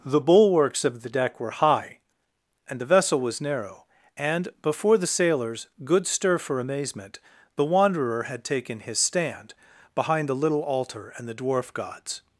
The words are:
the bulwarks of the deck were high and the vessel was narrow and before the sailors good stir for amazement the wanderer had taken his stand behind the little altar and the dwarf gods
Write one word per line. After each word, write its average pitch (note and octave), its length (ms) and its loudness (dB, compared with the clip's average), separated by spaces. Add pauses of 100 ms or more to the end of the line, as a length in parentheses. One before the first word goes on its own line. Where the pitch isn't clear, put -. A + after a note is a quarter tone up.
the C#3 160 2
bulwarks E3+ 600 6
of A#2+ 200 -4
the A#2+ 80 -12
deck B2+ 320 -2
were A2+ 180 -8
high C#3+ 380 2 (720)
and B2+ 120 -8
the B2 40 -4
vessel E3+ 340 4
was B2 220 -4
narrow A#2 420 -6 (320)
and D#3+ 360 -4 (100)
before G#3 380 2
the F3+ 80 0
sailors B2+ 640 0 (180)
good F3+ 200 2
stir F3+ 320 0
for C3 220 -4
amazement B2+ 580 -8 (380)
the C#3+ 80 2
wanderer D#3 600 2
had B2 200 -10
taken B2 360 -4
his A2+ 200 -6
stand A#2+ 540 -4 (400)
behind D#3 340 0
the C3 80 0
little D3+ 240 0
altar C3 560 -4
and A#2+ 100 -12
the A2+ 80 -10
dwarf B2+ 380 -2
gods - 480 -10 (200)